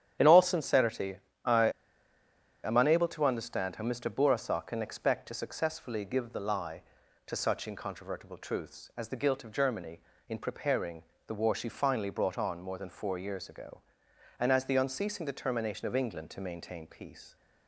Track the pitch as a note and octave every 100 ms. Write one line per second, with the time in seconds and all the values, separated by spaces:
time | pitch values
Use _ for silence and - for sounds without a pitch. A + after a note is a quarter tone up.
0 | _ - C#3+ F3+ F3 E3+ - C3+ A#2 -
1 | G2 F#2+ _ _ B2+ A#2 A2+ - _ _
2 | _ _ _ _ _ _ F#2+ A#2 C#3 E3
3 | E3+ - C#3+ A#2+ - A2 F#2+ - A2+ A#2+
4 | A#2 G#2 C#3+ A#2+ - E2+ - A2+ G#2+ -
5 | C#3+ B2 - - A2+ - D#3+ - - A2
6 | G2 B2+ A#2 G#2+ G2+ G2+ E2+ E2+ - _
7 | _ _ - A#2 - G2+ - G2+ G2+ F#2
8 | F#2 F2+ F#2 F#2 - G#2+ E2 - - -
9 | A2+ B2 C#3 C3 A2+ G#2+ C3+ G#2+ E2 E2+
10 | _ _ _ A2 - - C#3+ B2 F2+ E2
11 | - _ - G#2+ A2 G2 A#2 - C#3 B2+
12 | G2+ F#2+ G2 G#2 G#2 F2 F#2+ F#2 F#2 -
13 | G2+ F#2 G2 F#2+ - - - - _ _
14 | _ _ - _ B2+ C3 C3 C3 C3 -
15 | G#3 G3+ D3+ - C#3 B2 A2 G#2 A2 B2
16 | B2 E2+ D#2+ - F#2 F2 - F2 D#2+ -
17 | F2 - - _ _ _